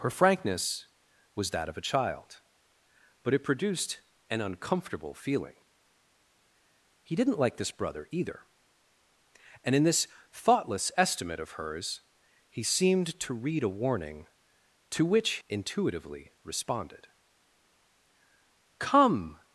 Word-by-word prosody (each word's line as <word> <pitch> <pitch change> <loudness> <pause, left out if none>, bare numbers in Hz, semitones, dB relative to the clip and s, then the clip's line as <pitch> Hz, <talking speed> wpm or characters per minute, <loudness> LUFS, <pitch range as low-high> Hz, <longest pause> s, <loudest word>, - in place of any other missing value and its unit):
Her - - 0
frankness 180 - +3 0.5
was 100 -3 -1
that 80 -1 -3
of 80 - -12
a - - -4
child, - - -2 0.8
but 125 +2 +2
it 140 - 0
produced 165 +5 -1 0.3
an 110 0 0
uncomfortable 105 - -4
feeling. - - -4 1.5
He - - -5
didn't 255 0 +3
like 120 -4 +2
this - - -2
brother 75 - -6
either, - - -5 1.2
and 125 - +3
in 145 - +6
this 165 0 +5 0.2
thoughtless 205 - +3
estimate 185 - +2
of 80 - -9
hers 80 0 -6 0.5
he 120 - -8
seemed 180 +6 +3
to 130 - -3
read 150 +7 -2
a - - +1
warning 95 -9 -3 0.6
to 160 - +2
which 220 +5 +3
intuitively 75 -7 -4
responded. - - -5 1.7
"Come!" 115 - +5
130 Hz, 115 wpm, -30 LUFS, -, 1.7 s, in